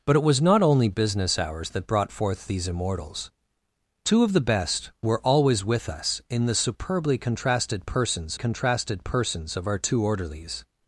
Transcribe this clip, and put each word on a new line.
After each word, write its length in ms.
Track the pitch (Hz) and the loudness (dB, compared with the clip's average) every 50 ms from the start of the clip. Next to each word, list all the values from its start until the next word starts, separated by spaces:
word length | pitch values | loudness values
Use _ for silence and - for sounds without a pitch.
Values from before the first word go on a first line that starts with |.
| _ | _
But 100 | - 143 | 4 4
it 80 | 156 147 | 4 6
was 180 | 156 143 127 | 4 4 4
not 200 | 156 180 202 220 196 | 4 4 6 6 6
only 260 | 156 147 131 120 107 | 6 6 6 4 2
business 480 | 95 - 110 107 101 101 95 92 - | 2 0 0 0 0 0 0 0 0
hours 320 | - 87 80 80 80 80 - | 0 -2 -4 -4 -8 -8 -6
that 160 | - 98 90 | -6 -6 -4
brought 240 | - 110 104 101 - | 0 0 0 0 -2
forth 360 | - - 107 98 95 - - | -4 -4 -2 -2 -2 -4 -4
these 200 | - 101 92 85 | -6 -4 -4 -4
immortals; 640 | 90 87 87 90 92 95 85 76 76 - - - - _ _ _ _ _ _ _ _ _ _ _ _ _ _ _ | -4 -4 -4 -4 -4 -4 -4 -8 -10 -10 -10 -12 -12 _ _ _ _ _ _ _ _ _ _ _ _ _ _ _
two 200 | - 208 226 240 | 2 4 4 4
of 100 | 214 190 | 4 4
the 80 | 185 | 2
best 500 | 123 113 113 98 87 - - - - - _ _ | 2 2 0 0 0 -2 -4 -6 -6 -12 _ _
were 200 | - 110 113 - | -2 0 0 0
always 420 | - 131 139 151 143 135 123 98 98 | 2 4 4 4 4 4 2 2 0
with 240 | 107 117 113 - | 0 -2 -2 -2
us 340 | - 87 - - - - - _ _ | -6 -10 -6 -6 -6 -6 -6 _ _
in 160 | 120 120 117 | -2 0 0
the 100 | 120 110 | 2 2
superbly 640 | - - 127 110 _ - - 185 185 156 151 135 | 0 0 -2 -4 _ -6 -2 -2 -2 0 0 -2
contrasted 680 | 120 - 123 117 - - 135 123 123 - - 113 92 - | 0 0 -4 -4 -2 0 0 0 0 0 -2 -4 -6 -6
persons 540 | - - 127 120 - - 90 82 80 - | -4 -2 -2 0 0 -2 -4 -6 -8 -8
contrasted 680 | - - 117 110 - - 123 123 117 - - 107 90 - | -4 -4 -4 -4 0 0 0 0 -2 -2 -6 -8 -6 -6
persons 540 | - - 127 113 - - 82 80 78 - | -4 -2 -2 -2 -2 -4 -6 -8 -6 -8
of 100 | 90 87 | -6 -4
our 120 | 101 104 95 | -2 -2 -2
two 240 | - - 135 120 107 | -2 0 0 0 2
orderlies. 640 | 107 107 95 90 78 73 78 82 - - - - _ _ _ _ | 0 0 -2 -4 -8 -8 -12 -12 -12 -12 -14 -14 _ _ _ _